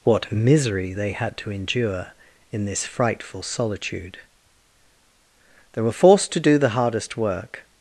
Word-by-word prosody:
What - - +2
misery 110 -6 +2
they 100 +1 -4
had 115 +2 -6
to 105 - -8
endure 100 0 -3 0.4
in 105 -2 -4
this 95 -1 -3
frightful 95 - -4
solitude! 110 -4 -6 1.5
They - - -5
were 115 0 0
forced 190 - +7
to - - 0
do 150 -3 +5
the 135 -4 +2
hardest 120 -3 -2
work. 105 -6 -5
110 Hz, 140 wpm, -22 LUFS, 100-125 Hz, 1.5 s, forced